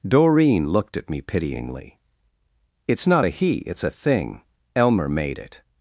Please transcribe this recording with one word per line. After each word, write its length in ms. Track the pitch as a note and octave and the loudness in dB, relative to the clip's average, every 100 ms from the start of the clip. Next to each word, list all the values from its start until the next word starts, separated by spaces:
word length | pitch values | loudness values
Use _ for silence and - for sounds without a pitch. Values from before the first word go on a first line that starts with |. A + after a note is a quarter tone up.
| F#2+ | 2
Doreen 600 | C3+ E3 D#3 D#3 G2+ D2+ | 4 4 4 4 2 2
looked 300 | G2 - E2+ | -2 -2 -10
at 120 | - | -8
me 120 | D2 | -10
pityingly. 760 | - F#2+ D#2 A#1+ B1 B1+ - _ _ _ _ _ _ _ _ _ - | -4 -4 -4 -6 -10 -12 -16 _ _ _ _ _ _ _ _ _ -4
"It's 180 | A2+ | 0
not 200 | F3+ F3 | 2 4
a 60 | F#2 | 2
he, 280 | - F#3 G#2+ | 0 -2 -2
it's 240 | - - | -6 -6
a 80 | E2 | -6
thing. 500 | - D3 A#2+ A#1+ G#1 _ _ _ | -2 0 0 -2 -12 _ _ _
Elmer 340 | B2+ A#2+ G#2+ C#2+ | 0 2 2 0
made 300 | D2 D2 C#2 | -2 -4 -8
it." 220 | - - _ _ | -14 -20 _ _